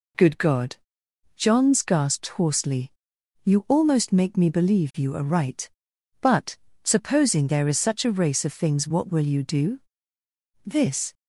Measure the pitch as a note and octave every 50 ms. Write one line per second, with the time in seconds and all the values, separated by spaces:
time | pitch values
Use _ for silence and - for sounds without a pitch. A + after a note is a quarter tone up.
0 | _ _ _ - F#3+ D#3+ C#3+ _ - D#3+ C#3 B2 B2 B2 - _ _ _ _ _
1 | _ _ _ _ _ _ _ - - G#3+ A3 B3 C4 C#4 C4+ - - - F#3+ D#3
2 | C#3+ C#3+ - - - - - - F3+ D#3 C#3+ - - C#3+ C3+ B2+ B2+ - _ _
3 | _ _ _ _ _ _ _ _ _ G3 F#3+ G3+ G3 - C4+ D4+ D#4+ D4+ C#4 A#3+
4 | - - G3 F#3 F#3 F#3 - F#3+ F3 E3+ D#3 F3 F3 F#3 G#3+ G3 D#3+ C3+ _ -
5 | C3+ C3+ C#3 - C#3 C#3+ E3+ F3 C#3+ B2+ - - - - _ _ _ _ _ _
6 | _ _ _ _ - C4 A3+ F3 - - - _ - - - _ _ - - G3+
7 | - - B3 D4+ D4 A3+ - D#3 C#3+ C3+ D3+ D3 C#3+ D3 D3 - - A3+ A3 -
8 | - B3 G3+ F#3 F3+ D3+ C3+ - - D3+ - - F3 D#3 D3 C#3+ C#3+ D#3 D#3 F3
9 | - - E3+ D#3+ D3 D3 C#3+ C#3+ C3+ - D#3+ C#3+ C#3+ F3+ B3+ C4+ _ _ _ _
10 | _ _ _ _ _ _ _ _ _ _ _ _ _ G3+ - D4+ C4 C#3+ C3+ -
11 | - - _ _ _